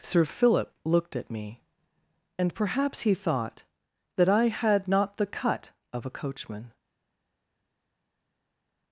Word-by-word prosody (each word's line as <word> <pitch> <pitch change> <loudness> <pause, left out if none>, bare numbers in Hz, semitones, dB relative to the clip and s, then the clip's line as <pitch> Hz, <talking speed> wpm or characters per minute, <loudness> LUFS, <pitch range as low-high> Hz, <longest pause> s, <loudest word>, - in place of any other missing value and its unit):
Sir 170 -3 +4
Philip 240 +9 +2
looked 170 -1 +1
at 125 - -5
me, 110 0 -8 0.8
and 180 -1 0
perhaps 270 +7 -1
he 210 -3 +4
thought 125 -10 -3 0.5
that 180 +1 +5
I 220 +4 +5
had 210 -4 +1
not 200 +2 +1
the 210 - +2
cut 200 - -3 0.2
of 120 0 -6
a - - -4
coachman. 120 -5 -8
180 Hz, 120 wpm, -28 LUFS, 130-210 Hz, 0.8 s, that